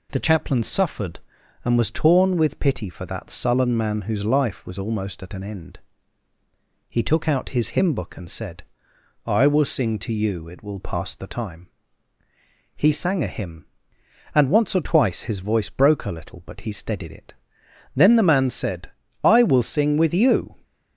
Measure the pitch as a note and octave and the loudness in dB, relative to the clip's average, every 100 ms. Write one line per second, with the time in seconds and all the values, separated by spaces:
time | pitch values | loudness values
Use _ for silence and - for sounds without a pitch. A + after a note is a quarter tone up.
0 | _ - - D#3+ - B2+ - - - - | _ -4 2 0 2 0 0 0 -2 -2
1 | F#2 - - _ _ _ B2 A#2+ A2+ - | -6 -6 -20 _ _ _ 0 2 2 2
2 | D#3 F3+ F#3+ F3+ D#3 - C#3+ - G2 - | 4 6 4 2 0 2 0 0 -6 -8
3 | F2 F#2 - - B2+ B2+ B2 A#2 A2 G#2+ | -8 -8 -6 -2 0 2 2 0 0 -2
4 | G2 G#2 G2+ C3+ B2 - - F#2+ G2+ G#2+ | -2 -2 0 0 0 -4 -10 -6 -4 -4
5 | G2 - F#2 F#2+ G2 G#2 D#2 - - _ | -4 -8 -8 -8 -6 -8 -12 -16 -20 _
6 | _ _ _ _ _ _ _ _ _ A#2+ | _ _ _ _ _ _ _ _ _ -2
7 | - D#3+ - C3+ - B2 A2+ E3+ F#3 A2 | 0 0 0 -2 -2 -4 -2 0 0 -2
8 | F2 - E2+ - G2 E2 - _ _ _ | -6 -10 -6 -6 -6 -10 -18 _ _ _
9 | _ _ - G#2+ C#3+ D3 C#3+ - A#2 A2 | _ _ -2 2 4 2 0 -2 -2 -2
10 | - A2 G#2+ F2+ D#2+ F2+ G2+ G2 - F2+ | -4 -2 -2 -2 -8 -10 -8 -6 -4 -4
11 | F2 - F#2+ - G#2+ E2 F2+ _ _ _ | -4 -10 -8 -6 -8 -10 -18 _ _ _
12 | _ _ _ _ _ _ _ - D3+ - | _ _ _ _ _ _ _ 0 0 2
13 | F3+ G3 G2+ - F2+ D#2+ - _ _ _ | -2 -2 -4 -4 -8 -10 -20 _ _ _
14 | _ _ - D3+ C3 G3 A3 F#3 - D#3+ | _ _ -2 0 4 2 2 -2 2 2
15 | A2 - - G2+ F#2 A2+ G#2 - C#3 D3+ | 2 -2 -4 -4 0 0 -2 2 4 4
16 | - E2 - E2+ - E2+ A2 G#2 - G2+ | -4 -8 -10 -14 -12 -8 -4 -4 -4 -6
17 | E2 E2 - - _ _ _ - - B2 | -6 -12 -20 -20 _ _ _ -20 -10 4
18 | F#3 A#3 F#3 C#3 C3 - A#2+ F2+ - _ | 6 6 4 4 2 0 -4 -4 -10 _
19 | _ _ D#3 A#3 A3+ C3 - - D3 D3 | _ _ 4 4 6 4 2 0 0 2
20 | E3 F3 B3+ D3+ - - _ _ _ | 2 4 4 2 -2 -16 _ _ _